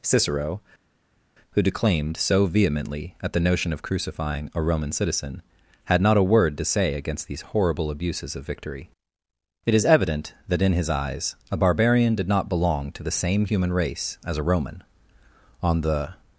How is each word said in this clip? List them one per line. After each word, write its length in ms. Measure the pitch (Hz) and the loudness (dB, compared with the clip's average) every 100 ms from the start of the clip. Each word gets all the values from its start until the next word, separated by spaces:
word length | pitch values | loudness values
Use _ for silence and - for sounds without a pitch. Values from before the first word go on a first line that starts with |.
Cicero, 580 | - 127 - 71 76 101 _ _ _ _ _ _ _ _ _ | 2 0 2 -2 -2 -6 _ _ _ _ _ _ _ _ _
who 100 | - | 0
declaimed 560 | 92 - 113 82 76 80 | 0 0 0 2 0 -4
so 280 | - 98 98 | 2 2 4
vehemently 720 | 95 92 73 58 73 87 _ | 4 2 0 -4 -8 -10 _
at 120 | - | -4
the 60 | 85 | 0
notion 340 | 87 87 87 | 2 2 0
of 80 | 78 | -4
crucifying 680 | - 95 - - 76 73 76 | -4 -4 -4 -6 -4 -4 -4
a 80 | 82 | -2
Roman 300 | 80 80 76 | 0 0 -2
citizen, 500 | - 92 76 69 67 _ _ _ _ - | -2 -2 -2 -6 -10 _ _ _ _ 0
had 160 | 87 | 4
not 160 | 101 104 | 6 4
a 60 | |
word 340 | 95 110 82 73 | 6 4 4 0
to 80 | 82 | -2
say 280 | 104 87 | 0 0
against 340 | 71 71 73 - | -2 -6 -8 -8
these 140 | 71 | -12
horrible 480 | - 110 90 78 78 | -4 0 0 0 -4
abuses 460 | 76 87 80 73 71 | -2 -4 -4 -8 -10
of 100 | 71 | -8
victory. 440 | 71 78 69 - _ _ _ _ _ _ _ - | -8 -8 -10 -14 _ _ _ _ _ _ _ 2
It 80 | |
is 120 | 107 117 | 2 6
evident 480 | 160 80 76 - - - | 4 4 -2 -6 -18 -2
that 140 | 87 | 2
in 120 | 95 | 4
his 160 | 87 80 | 2 0
eyes 460 | 71 69 69 - - _ | -2 -4 -6 -8 -10 _
a 80 | 87 | 0
barbarian 580 | 90 82 117 120 117 107 | 2 4 4 4 2 0
did 120 | 90 | 0
not 220 | 101 - | 0 0
belong 420 | 87 85 73 71 | 0 0 0 -6
to 100 | - | -8
the 80 | 78 | -6
same 340 | - 87 101 | -4 0 0
human 280 | 104 101 90 | 0 0 0
race 460 | 90 78 - - - 85 | 0 -2 -4 -10 -10 -6
as 120 | 76 | -2
a 60 | |
Roman. 400 | 76 87 69 87 - _ _ _ _ _ _ _ | 0 0 0 -10 -18 _ _ _ _ _ _ _
On 200 | 87 82 | 0 2
the 380 | 78 73 73 - _ | 2 0 -4 -12 _